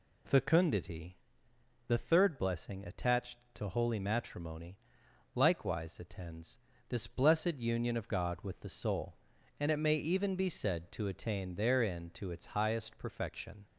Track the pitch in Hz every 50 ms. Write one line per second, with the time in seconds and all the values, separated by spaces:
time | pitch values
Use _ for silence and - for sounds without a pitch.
0 | _ _ _ _ _ - - 139 - - 160 170 185 165 117 95 82 - 85 80
1 | 82 90 - _ _ _ _ _ _ _ - _ - _ _ _ _ - 120 117
2 | - - 165 180 196 190 147 - 95 95 90 - - - 98 95 98 95 - -
3 | - 123 123 123 - - - - _ _ _ - 104 95 - 120 120 120 117 104
4 | 95 98 110 120 - - - - 85 82 80 80 82 87 98 _ _ _ - -
5 | - - - - _ _ _ 120 131 160 180 - - 101 85 82 82 85 - -
6 | 87 - - - 87 85 82 82 82 - - - _ _ _ - - _ 127 117
7 | - - - - 131 151 165 160 - 175 160 131 117 117 117 117 120 120 117 117
8 | - - 107 92 87 85 87 - - 98 90 - - 98 - - - 113 101 87
9 | - 90 - - - _ _ _ - - _ _ 147 151 156 147 156 156 156 151
10 | 147 156 180 185 196 196 190 175 190 185 - - - 101 87 82 85 - - -
11 | 107 98 92 - - 117 104 98 95 90 87 92 107 120 131 131 120 101 87 85
12 | 85 85 - - 101 92 85 - - - - 104 107 110 113 113 - - - -
13 | - 113 - - 92 82 - - - 87 85 101 101 _ _